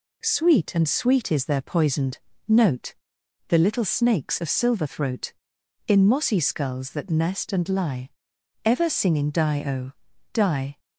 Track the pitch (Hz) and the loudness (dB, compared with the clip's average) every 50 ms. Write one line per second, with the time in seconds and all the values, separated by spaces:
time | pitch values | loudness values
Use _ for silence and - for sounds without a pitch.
0 | _ _ _ _ - - - - 311 349 320 202 - - - 170 165 151 - - | _ _ _ _ -8 -6 -4 0 4 4 4 4 2 0 0 0 0 0 -2 -2
1 | - 247 269 262 - - 160 139 - - 143 139 - - - 170 156 147 - - | 2 2 2 2 2 0 -2 -2 0 0 -2 -2 -2 -2 0 0 0 2 0 0
2 | 135 131 127 - _ - - _ _ - 220 233 233 180 127 - - - - _ | -2 -4 -4 -8 _ -20 -20 _ _ 2 4 4 6 4 2 0 -6 -16 -18 _
3 | _ _ _ _ _ _ _ _ _ _ 170 165 160 208 - 247 214 - - - | _ _ _ _ _ _ _ _ _ _ 2 4 4 2 0 -2 -4 -4 -2 0
4 | 240 240 233 156 - - - - 175 156 - - 240 247 240 185 160 139 - - | 2 2 2 0 -2 -6 -8 -6 -6 -6 -4 -2 0 0 0 0 -4 -6 -4 -4
5 | 147 131 127 - - - _ _ _ _ _ _ _ _ _ _ _ - 202 202 | -2 -2 -2 -6 -8 -12 _ _ _ _ _ _ _ _ _ _ _ 2 4 4
6 | 190 196 247 294 - - 220 180 147 - - - 147 131 127 131 135 - - 156 | 6 4 4 2 0 0 0 0 0 -2 -4 -4 -4 -4 -4 -6 -8 -6 -8 -8
7 | - - 160 156 160 175 196 - - - 202 180 170 175 190 196 180 151 131 123 | -4 -2 0 0 0 0 -2 -6 -6 -4 -2 -2 -2 0 -2 -2 -2 -2 -4 -6
8 | 127 - _ _ _ _ _ _ _ _ _ _ _ 226 247 - 339 320 - - | -8 -12 _ _ _ _ _ _ _ _ _ _ _ 0 2 2 0 -2 0 0
9 | - 180 160 147 143 147 143 175 156 151 147 143 - 147 135 131 127 131 - _ | 0 2 2 2 0 0 0 0 0 0 0 -2 -2 -4 -4 -4 -6 -8 -12 _
10 | - - - - - _ _ 226 208 185 151 135 135 139 143 _ _ _ _ | -20 -20 -20 -20 -20 _ _ 0 2 2 0 -2 -4 -6 -8 _ _ _ _